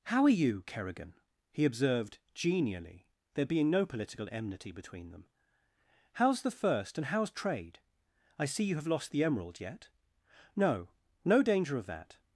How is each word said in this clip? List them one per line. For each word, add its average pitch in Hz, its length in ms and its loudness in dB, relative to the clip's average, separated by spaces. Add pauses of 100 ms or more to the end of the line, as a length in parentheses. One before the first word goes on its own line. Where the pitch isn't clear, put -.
"How 247 180 2
are 294 60 8
you, 131 340 4
Kerrigan?" 92 500 -8 (380)
he 151 140 0
observed, 123 540 0 (140)
genially, 98 720 -2 (260)
there 143 120 -2
being 151 240 2
no 190 160 2
political 107 460 -8
enmity 107 400 -8
between 87 400 -14
them. 85 160 -18 (880)
"How's 247 280 2
the 254 100 -2
first, 127 460 -2
and 147 100 -4
how's 208 240 -2
trade? 101 480 -6 (600)
I 147 60 0
see 143 180 -2
you 196 120 0
have 156 120 -4
lost 160 240 -2
the 147 120 2
emerald 101 360 0
yet?" 104 300 -12 (680)
"No. 131 340 2 (340)
No 220 200 6
danger 180 340 2
of 104 80 -4
that. 82 320 -12 (180)